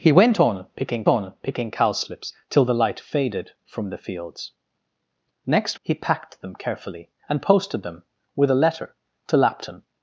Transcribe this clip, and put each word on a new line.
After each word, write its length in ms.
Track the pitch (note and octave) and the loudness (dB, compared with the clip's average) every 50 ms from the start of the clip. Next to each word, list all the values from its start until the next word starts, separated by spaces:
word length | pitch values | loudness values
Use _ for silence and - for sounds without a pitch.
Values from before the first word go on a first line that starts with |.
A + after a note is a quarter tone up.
He 100 | - D#3+ | 6 6
went 280 | C#3+ E3 A3 B3 A3+ - | 6 8 6 6 4 4
on 260 | D3+ A#2+ G2+ F#2 F#2 _ _ | 2 2 2 -4 -10 _ _
picking 300 | - C3 - B2 A2+ G#2 | -8 -6 -4 -4 0 2
on 260 | - C3+ A2 G2 F#2+ - _ | 2 2 2 0 -6 -12 _
picking 300 | - - - - A#2 A2+ | -8 -6 -4 -4 -6 -6
cowslips 600 | - - A#2+ G#2+ G2 - - - F2+ _ - - - _ _ _ | 0 0 0 0 0 -2 -6 -8 -10 _ -12 -16 -16 _ _ _
till 160 | - C#3+ B2+ | 2 2 4
the 100 | A#2 A#2+ | 4 2
light 240 | A#2 A#2 G#2+ G2 - | 0 0 0 -2 -6
faded 540 | - - - D3 C#3 B2 G2+ F#2+ F2+ - _ _ _ | -10 -4 -2 -2 -2 0 -2 -6 -8 -8 _ _ _
from 260 | _ - - G#2+ G2 | _ -8 -8 -6 -6
the 60 | F#2 | -6
fields. 540 | - - - F#2+ F2 E2+ E2+ _ - - - _ _ _ _ _ _ _ _ _ _ _ _ _ _ _ _ _ _ _ | -8 -8 -8 -8 -6 -8 -10 _ -14 -18 -18 _ _ _ _ _ _ _ _ _ _ _ _ _ _ _ _ _ _ _
Next 320 | B2+ D3 G#3+ A3 - - - _ | -2 0 0 0 -4 -10 -10 _
he 100 | - D#3 | -6 -6
packed 480 | - - - D#3 - - _ - _ | -4 -2 -4 -4 -4 -4 _ -20 _
them 140 | - F#2+ F#2 | -14 -14 -14
carefully, 540 | - - B2 G#2+ - - G#2 E2+ E2+ E2+ _ _ _ _ - | -6 -6 -6 -6 -6 -8 -12 -12 -12 -14 _ _ _ _ -6
and 140 | D3 D3 - | -4 -4 2
posted 400 | - G3 F#3+ - - - G#2+ - | 4 4 4 4 -2 -8 -6 -6
them, 180 | F2 E2 E2+ _ _ _ _ _ _ _ | -8 -12 -12 _ _ _ _ _ _ _
with 140 | C#3+ C#3+ C3+ | 0 2 2
a 60 | C3 | 4
letter, 400 | C3 D#3 E3 - - - - _ _ _ _ _ _ _ | 2 2 2 0 -4 -14 -14 _ _ _ _ _ _ _
to 100 | - - | 0 4
Lapton. 460 | C#3 C3+ A2+ - - - - - - _ _ _ _ | 4 4 4 2 -4 -14 -14 -16 -16 _ _ _ _